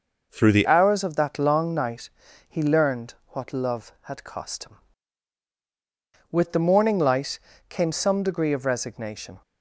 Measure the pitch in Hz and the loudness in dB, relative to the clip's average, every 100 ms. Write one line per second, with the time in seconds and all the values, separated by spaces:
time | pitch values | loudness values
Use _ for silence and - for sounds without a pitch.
0 | _ _ _ - 110 104 101 165 196 208 | _ _ _ 2 4 6 4 4 4 2
1 | 185 151 147 - 143 151 165 160 123 117 | -2 -2 -4 0 0 2 0 -4 -4 -8
2 | - _ - - _ 165 147 156 147 123 | -16 _ -20 -20 _ -4 2 2 2 -2
3 | 117 - _ 135 123 135 127 120 - _ | -10 -18 _ -12 -8 -4 -4 -4 -8 _
4 | - 139 - - 73 - - 107 _ _ | -14 -14 -12 -12 -12 -14 -16 -20 _ _
5 | _ _ _ _ _ _ _ _ _ _ | _ _ _ _ _ _ _ _ _ _
6 | _ _ _ 165 170 170 170 196 220 202 | _ _ _ -2 0 0 4 4 4 2
7 | 143 127 143 - _ - _ - 165 156 | 2 0 -4 -12 _ -20 _ -4 -2 0
8 | 202 196 190 170 156 139 135 120 123 - | -2 0 -2 -2 -2 0 -2 -4 -6 -10
9 | 110 104 - 92 _ _ | -12 -10 -16 -18 _ _